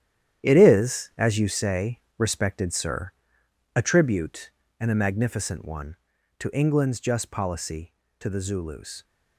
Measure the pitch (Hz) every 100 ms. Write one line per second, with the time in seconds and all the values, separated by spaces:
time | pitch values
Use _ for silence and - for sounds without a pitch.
0 | _ _ _ _ 135 143 202 101 123 -
1 | - - 113 104 104 - 104 90 107 123
2 | _ - 110 - 98 - 92 - 82 65
3 | 92 _ _ _ _ _ _ - - 175
4 | 143 95 80 - - _ _ _ 113 107
5 | 98 98 120 110 - 87 78 78 73 82
6 | _ _ _ _ - 135 151 147 135 120
7 | - 117 - - 95 85 - 80 82 _
8 | _ _ 107 95 92 98 80 64 - -
9 | _ _ _